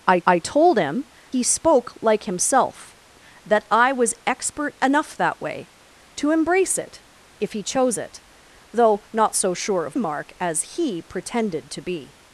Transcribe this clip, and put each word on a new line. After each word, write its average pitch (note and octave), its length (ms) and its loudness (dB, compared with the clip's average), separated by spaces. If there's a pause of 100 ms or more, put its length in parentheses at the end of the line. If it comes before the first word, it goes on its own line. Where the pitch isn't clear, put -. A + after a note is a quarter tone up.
I F#3 200 4
I F3+ 120 4
told D4+ 400 4
him, E3+ 280 -2 (240)
he B3 140 -2
spoke - 580 0
like A3 220 2
himself; - 720 -2 (500)
that G#3 240 0
I A#3 220 4
was A#3+ 220 0 (120)
expert C4+ 560 -6
enough C#4+ 360 0
that E3 240 0
way, - 260 -8 (480)
to C#4+ 160 0
embrace E4 460 2
it, - 240 -10 (400)
if G3 100 -6
he G#3+ 100 -8
chose B3+ 360 -2
it; - 240 -12 (500)
though A3 400 4
not A3 240 0
so F#3 180 0
sure F3+ 320 -2
of D3 120 -6
mark D3+ 440 -6
as E3+ 380 -6
he A3+ 240 -2
pretended F#3 680 -6
to D#3+ 100 -12
be. D#3+ 320 -8 (200)